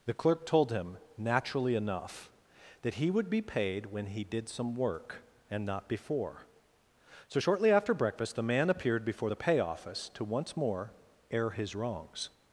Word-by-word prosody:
The 120 - -1
clerk 165 +3 +3
told 155 -7 +5
him, 90 -5 -4 0.2
naturally 125 +2 +2
enough, 105 -4 -4 0.5
that - - -2
he 160 +8 +2
would 220 0 +2
be 220 +1 +2
paid 100 - -2
when 105 0 -6
he 105 +1 -5
did 115 +2 -4
some 120 +1 -3
work, 125 -10 -3 0.3
and 105 0 -3
not 100 -1 -5
before. - - -3 0.8
So 140 - +1
shortly 195 - +5
after 205 +3 +6
breakfast 115 - -1
the 115 - 0
man 130 +8 +3
appeared 120 -11 +2
before 115 -1 -1
the 105 - -1
pay 170 +8 +4
office 80 -1 -4
to - - -4
once - - -3
more - - -1 0.4
air 115 0 +1
his 100 -2 -5
wrongs. 115 +1 -5
115 Hz, 170 wpm, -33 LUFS, 105-150 Hz, 0.8 s, after